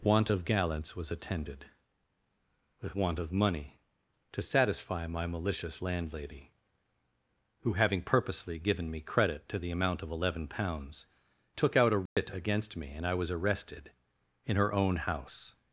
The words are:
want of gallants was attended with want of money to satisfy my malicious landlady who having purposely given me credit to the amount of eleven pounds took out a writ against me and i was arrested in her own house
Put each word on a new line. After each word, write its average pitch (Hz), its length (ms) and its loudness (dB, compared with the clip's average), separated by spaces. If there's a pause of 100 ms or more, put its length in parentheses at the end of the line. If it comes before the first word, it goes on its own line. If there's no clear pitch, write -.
want 107 280 6
of 92 160 2
gallants 85 500 0
was 82 160 -6
attended 76 540 -6 (1160)
with 98 140 -6
want 87 240 2
of 82 140 -4
money 90 480 2 (500)
to - 100 -4
satisfy 98 640 2
my 85 200 -2
malicious 85 540 -4
landlady 78 720 -6 (1080)
who 107 100 0
having 98 300 2
purposely - 560 0
given 85 300 0
me 80 120 -6
credit 85 480 0
to 101 100 -4
the 87 120 -4
amount 90 300 0
of 80 80 -8
eleven 82 380 -2
pounds 76 600 -6 (500)
took - 180 2
out 120 160 8
a 107 60 4
writ - 360 -2
against 104 440 -2
me 73 180 -8
and 78 100 -6
i 90 80 2
was 90 160 0
arrested 90 600 -2 (540)
in 104 100 0
her 101 160 4
own 98 240 2
house - 600 -6 (180)